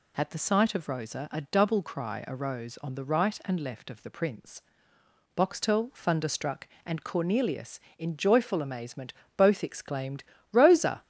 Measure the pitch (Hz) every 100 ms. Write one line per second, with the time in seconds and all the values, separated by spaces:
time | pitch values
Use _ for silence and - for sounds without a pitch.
0 | _ - 147 160 - 196 220 180 151 127
1 | 110 131 147 185 143 196 202 214 - -
2 | 117 104 - 131 139 123 120 - 139 131
3 | 135 156 202 - - 180 139 113 - 117
4 | 107 - 160 113 - - _ _ _ _
5 | _ _ _ - 185 - - 214 240 -
6 | - 160 151 - 147 135 - - - 165
7 | - 175 170 226 233 135 - - - _
8 | 165 151 196 240 226 175 139 123 120 -
9 | 123 - _ - 196 196 143 - - 135
10 | 135 139 - _ _ 226 302 339 143 -